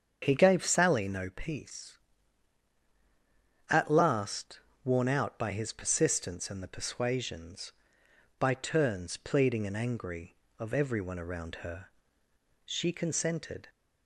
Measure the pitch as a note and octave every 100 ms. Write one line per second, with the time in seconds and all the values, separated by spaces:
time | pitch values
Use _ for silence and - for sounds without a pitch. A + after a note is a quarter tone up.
0 | _ _ - C3+ F#3+ F3+ - - F3+ C3
1 | G2 G2 F#2 - - C#3 - - - -
2 | _ _ _ _ _ _ _ _ _ _
3 | _ _ _ _ _ _ - D#3 - D3+
4 | E3+ A2 G2+ - - - _ _ C3 B2+
5 | B2 C#3 A2 _ A2 G2+ A2 - - -
6 | D#3 - - F2+ - G2 F#2 - - -
7 | B2 B2+ A#2 E2+ E2 - - _ _ _
8 | _ _ _ _ C3 B2+ - D#3+ C#3 F#2+
9 | F2 - - D3 C3 A2+ G2+ G2+ A#2+ A#2
10 | F2+ E2+ F2 _ _ _ A2+ C3 C#3 A2+
11 | F2+ F2+ E2+ F2 E2+ - F2 E2+ F#2 _
12 | _ _ _ _ _ _ - - E3+ E3+
13 | E3+ - E3 E3 - - - _ _ _